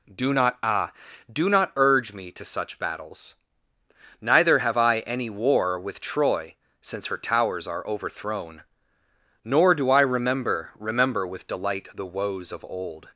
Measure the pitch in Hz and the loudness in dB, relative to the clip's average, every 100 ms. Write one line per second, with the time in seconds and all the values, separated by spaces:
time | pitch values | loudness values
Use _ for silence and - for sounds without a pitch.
0 | _ 95 127 139 123 - 113 104 85 - | _ -4 0 2 2 2 0 0 -2 -8
1 | - - - 117 185 196 185 - 135 135 | -20 -20 -10 -2 2 2 2 2 4 4
2 | 110 101 90 - 101 - 87 - 87 80 | 0 -12 -14 -12 -8 -6 -8 -6 -6 -6
3 | 78 - - - _ _ _ _ _ _ | -12 -14 -16 -18 _ _ _ _ _ _
4 | - _ 107 139 170 143 120 117 117 113 | -20 _ 4 6 6 4 4 4 4 2
5 | 113 123 120 101 120 131 92 90 95 - | -2 -4 -4 -2 2 4 2 -2 -4 -8
6 | - 147 143 90 80 _ _ _ - 110 | -6 0 2 2 -4 _ _ _ -10 -8
7 | - 95 - 117 113 90 87 87 98 107 | -6 -6 0 2 2 -2 -4 -6 -4 -4
8 | 90 - 104 107 85 80 - _ _ _ | -6 -8 -6 -6 -6 -14 -20 _ _ _
9 | _ _ _ _ 113 139 185 156 131 135 | _ _ _ _ 0 4 4 4 4 4
10 | 135 127 123 135 110 87 82 - 107 120 | 4 2 0 0 -2 -4 -6 -10 -4 0
11 | 131 104 92 92 - 95 98 98 - - | 0 0 -4 -6 -8 -4 -4 -4 -8 -10
12 | 92 92 101 95 90 87 - 92 92 80 | -6 -4 -4 -4 -8 -10 -8 -6 -6 -10
13 | - | -18